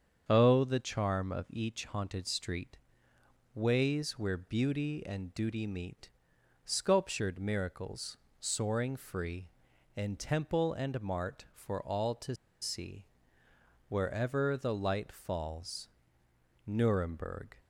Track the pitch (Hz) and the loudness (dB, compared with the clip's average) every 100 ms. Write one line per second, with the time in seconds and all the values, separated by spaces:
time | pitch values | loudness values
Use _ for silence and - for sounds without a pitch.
0 | _ _ - 110 123 127 131 131 - - | _ _ 4 8 10 8 4 0 0 0
1 | 101 95 95 90 87 - 113 - - 104 | 2 2 0 -4 -4 -4 -4 -4 -6 -4
2 | 98 98 90 - - 87 - - _ _ | -4 -4 -4 -4 -2 -4 -6 -16 _ _
3 | _ _ _ _ _ 110 117 123 135 147 | _ _ _ _ _ 0 4 4 4 2
4 | 151 - 101 92 92 110 131 143 147 151 | -4 -2 -2 -2 0 2 2 2 -2 -4
5 | - 98 92 - 110 110 107 92 90 - | -6 -6 -6 -2 -2 -2 -4 -4 -6 -10
6 | - _ _ _ _ _ - - - 190 | -20 _ _ _ _ _ -4 -2 4 4
7 | 185 - 101 90 101 104 92 - 95 - | 4 -2 -2 -2 0 0 -2 -6 -10 -8
8 | - - _ _ - - 107 113 123 135 | -12 -12 _ _ -6 -2 0 0 0 -4
9 | - 95 85 87 90 _ _ _ _ - | -6 -4 -4 -6 -10 _ _ _ _ -6
10 | 101 101 - 151 147 165 165 - 135 131 | -4 -4 -2 -2 2 2 2 0 -4 -4
11 | 98 90 90 - - - - 98 - 101 | -2 -2 -2 -6 -20 -20 -6 -6 -2 0
12 | 110 117 - 123 _ _ - - 90 98 | 0 -2 -6 -8 _ _ -6 -6 -8 -12
13 | - _ _ _ _ _ _ _ _ 101 | -18 _ _ _ _ _ _ _ _ 0
14 | 92 104 127 139 139 139 131 104 98 98 | 0 0 0 0 0 0 0 0 2 0
15 | - - - 90 78 80 90 - - _ | -4 -12 -4 -2 -2 -6 -8 -10 -12 _
16 | _ _ _ _ _ _ - 107 117 98 | _ _ _ _ _ _ -4 4 4 4
17 | 85 80 - - - - | 0 -4 -8 -8 -12 -20